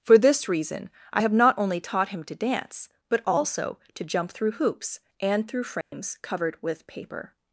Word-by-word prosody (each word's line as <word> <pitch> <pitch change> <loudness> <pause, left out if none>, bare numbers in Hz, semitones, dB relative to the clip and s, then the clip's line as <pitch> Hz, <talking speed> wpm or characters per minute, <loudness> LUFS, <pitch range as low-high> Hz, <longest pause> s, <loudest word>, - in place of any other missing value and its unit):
For 225 -1 +11
this 275 0 +5
reason 165 +3 -3 0.2
I 205 - +3
have 215 +1 +3
not 240 +3 +7
only 185 -4 0
taught 195 -1 0
him 180 -6 -8
to - - -10
dance, 245 +3 -3 0.2
but 230 -1 +1
also 295 - 0 0.2
to - - -7
jump 175 +2 -2
through 215 0 -1
hoops 300 - -2 0.2
and 205 +3 +1
through 250 0 -3
frames - - -7
covered 170 -4 -3
with 165 -1 -5
paper. - - -12
205 Hz, 185 wpm, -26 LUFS, 175-230 Hz, 0.2 s, For